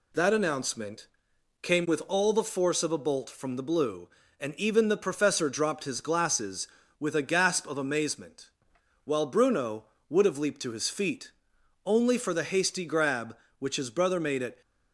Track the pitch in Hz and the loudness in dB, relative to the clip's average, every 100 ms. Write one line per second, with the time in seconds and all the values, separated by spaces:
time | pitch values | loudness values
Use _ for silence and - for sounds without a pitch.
0 | _ 151 180 214 180 139 123 113 104 107 | _ 0 2 2 0 -2 -4 -6 -10 -12
1 | - _ _ _ _ _ - 175 170 156 | -20 _ _ _ _ _ 0 0 2 0
2 | - 196 208 208 - 190 180 160 165 160 | 0 0 2 2 0 0 2 2 0 -2
3 | 147 135 - - 135 127 135 170 127 92 | 0 -2 -4 -10 -6 -6 -2 0 0 -4
4 | 87 _ _ _ 143 156 208 214 220 208 | -16 _ _ _ -10 -2 2 4 4 0
5 | 190 - 202 - 151 131 151 151 143 117 | -2 2 2 4 0 0 -2 -2 -8 -8
6 | - 165 165 - 101 92 - - _ _ | -2 0 0 0 -4 -8 -12 -14 _ _
7 | 151 151 135 170 185 175 - 139 135 151 | -2 -2 2 2 4 2 -4 -6 -2 -2
8 | 151 - 95 - - _ _ _ _ _ | -2 -6 -12 -20 -20 _ _ _ _ _
9 | - 151 147 135 262 190 117 107 _ _ | -2 -2 2 4 4 4 -2 -6 _ _
10 | _ 165 202 143 147 - 131 110 - - | _ 4 4 2 -4 -4 -8 -4 -6 -2
11 | 196 113 - _ _ _ _ _ 185 220 | -2 -4 -12 _ _ _ _ _ 2 4
12 | 240 240 190 165 147 190 180 185 165 160 | 4 2 0 -2 0 0 0 -4 -2 0
13 | 151 127 113 - _ _ 135 143 123 110 | 2 0 -6 -14 _ _ -6 -4 -4 0
14 | 185 180 151 135 120 - _ _ _ | 0 0 -2 -2 -4 -8 _ _ _